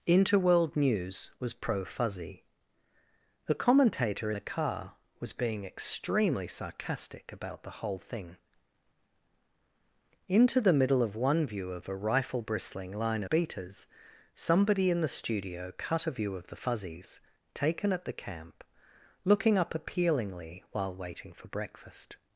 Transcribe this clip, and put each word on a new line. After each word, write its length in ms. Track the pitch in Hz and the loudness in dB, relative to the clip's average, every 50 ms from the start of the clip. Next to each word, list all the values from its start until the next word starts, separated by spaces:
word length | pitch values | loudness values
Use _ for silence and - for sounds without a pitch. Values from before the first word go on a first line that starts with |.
| _ | _
Interworld 680 | - 170 185 196 - 208 196 180 180 175 175 170 147 - | 4 4 6 6 4 4 4 6 6 6 6 4 2 2
News 540 | 151 143 135 117 95 90 92 92 - - - _ _ | 2 2 2 2 2 -2 -4 -6 -8 -10 -12 _ _
was 140 | 127 120 - | -6 -6 -6
pro 320 | _ - - 107 98 92 | _ -4 -2 -2 -2 -4
Fuzzy; 580 | - - - 120 110 98 92 85 85 - - _ _ _ _ _ _ _ _ _ _ _ _ _ _ _ _ _ _ _ _ _ | -6 -4 -2 -2 -2 -2 -6 -8 -10 -12 -16 _ _ _ _ _ _ _ _ _ _ _ _ _ _ _ _ _ _ _ _ _
the 80 | - 151 | -2 -2
commentator 760 | - - 247 262 277 277 220 - - 127 107 98 - - 107 | 2 4 6 6 8 6 6 4 2 0 0 0 -2 -2 -2
the 160 | 107 104 - | -2 -4 -6
car 460 | - - - 156 131 95 90 90 98 - _ _ _ _ _ | -6 -4 -2 -2 -2 -2 -4 -6 -10 -16 _ _ _ _ _
was 140 | 120 110 | -10 -10
being 320 | - - 123 117 110 104 98 | -4 -4 -2 -2 -2 -4 -6
extremely 840 | 95 _ - - - - - - - 185 208 214 185 135 98 92 | -8 _ -6 -6 -6 -6 -6 -4 -2 0 2 2 2 0 0 -2
sarcastic 880 | 87 - - 104 87 - - - - 151 - - - - - _ - | -4 -6 -6 -6 -8 -8 -8 -6 -6 -4 -4 -4 -8 -8 -14 _ -16
about 320 | - 98 - 95 85 - - | -12 -8 -8 -8 -8 -10 -12
the 180 | 98 - - | -14 -10 -6
whole 160 | - 107 98 92 | -4 -4 -4 -4
thing. 380 | - - - 110 90 85 87 _ _ _ _ _ _ _ _ _ _ _ _ _ _ _ _ _ _ _ _ _ _ _ _ _ _ _ _ _ _ _ _ _ _ _ _ _ _ - | -6 -8 -8 -8 -8 -10 -14 _ _ _ _ _ _ _ _ _ _ _ _ _ _ _ _ _ _ _ _ _ _ _ _ _ _ _ _ _ _ _ _ _ _ _ _ _ _ 2
Into 320 | 180 214 247 240 - 262 | 6 6 6 8 6 6
the 120 | 214 202 | 6 6
middle 300 | 160 139 131 127 135 127 | 6 6 6 4 6 4
of 140 | 120 107 101 | 4 2 0
one 280 | 110 123 135 151 165 156 | 0 2 2 4 2 2
view 280 | 123 104 101 92 92 | 0 -2 -4 -4 -4
of 160 | 90 90 - - | -6 -6 -6 -6
a 80 | 98 | -6
rifle 440 | 98 101 107 117 135 131 - - 123 | -2 0 2 2 2 0 0 -4 -4
bristling 520 | 110 - 110 98 - - - 98 95 92 | -2 -2 -2 -2 -2 -4 -6 -8 -8 -6
line 320 | 98 107 113 113 110 107 98 - | -4 -2 0 0 0 0 0 0
beaters 580 | 156 165 175 - - 107 92 92 101 - - _ _ - - - - - _ _ _ | 0 0 0 0 -4 -8 -8 -8 -10 -10 -12 _ _ -20 -20 -20 -20 -20 _ _ _
somebody 560 | - - - 165 190 202 202 202 190 190 180 | -4 2 4 4 4 6 4 4 2 2 2
in 80 | 175 170 | 2 2
the 80 | 165 | 0
studio 640 | 143 - - - - 113 101 95 95 87 87 90 92 - | 0 -2 -4 -2 -2 -2 -2 -2 -6 -8 -8 -8 -8 -8
cut 320 | - - - 160 165 - | -10 -4 -2 -2 0 0
a 40 | 165 | -2
view 240 | 131 - 107 101 95 | -2 -2 -2 -2 -2
of 120 | 90 - | -6 -8
the 100 | - 107 | -10 -12
Fuzzies, 640 | - - 127 120 107 101 87 80 85 - - - - _ _ _ _ _ _ | -4 -2 -2 -2 -2 -4 -6 -10 -10 -12 -14 -14 -16 _ _ _ _ _ _
taken 400 | _ - - 151 170 - - 202 | _ -2 0 0 0 0 0 0
at 140 | 190 175 _ | 0 0 _
the 80 | - 123 | -6 -8
camp, 500 | - - - 87 82 80 82 _ _ - _ _ _ _ _ _ - - _ _ _ _ | -6 -8 -8 -8 -10 -10 -14 _ _ -20 _ _ _ _ _ _ -20 -20 _ _ _ _
looking 320 | 185 208 202 - 226 214 196 | 4 4 6 6 4 4 4
up 160 | 175 - - | 2 0 -2
appealingly 880 | 165 - - - 180 175 170 156 127 107 98 92 87 82 80 85 92 - _ | -8 -8 -4 -2 0 2 2 2 2 0 -2 -6 -8 -10 -10 -14 -16 -18 _
while 240 | - 107 98 95 92 | -4 -2 -2 -2 -4
waiting 400 | 92 92 90 85 - - 90 90 | -6 -8 -8 -8 -10 -12 -14 -16
for 140 | - - 104 | -16 -16 -8
breakfast. 680 | - 107 107 - - - - - - - - - - _ _ _ _ | -6 -6 -6 -6 -10 -18 -18 -14 -12 -12 -12 -14 -16 _ _ _ _